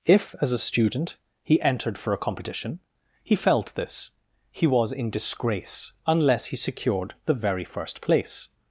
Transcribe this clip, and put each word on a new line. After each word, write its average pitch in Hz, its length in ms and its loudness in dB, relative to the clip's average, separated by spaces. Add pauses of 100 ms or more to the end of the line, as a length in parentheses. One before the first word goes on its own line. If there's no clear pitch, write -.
If, - 360 4
as 127 100 0
a 123 60 0
student, 123 600 0 (260)
he 151 180 4
entered 123 360 -2
for - 160 -2
a 98 40 0
competition, 104 640 -6 (440)
he - 120 4
felt 143 400 2
this - 360 -4 (400)
he - 160 2
was 120 240 4
in 117 180 -4
disgrace - 840 -2 (120)
unless 151 400 2
he - 120 -4
secured 98 560 -2 (120)
the 160 80 2
very 101 300 0
first - 380 -10
place. - 480 0 (200)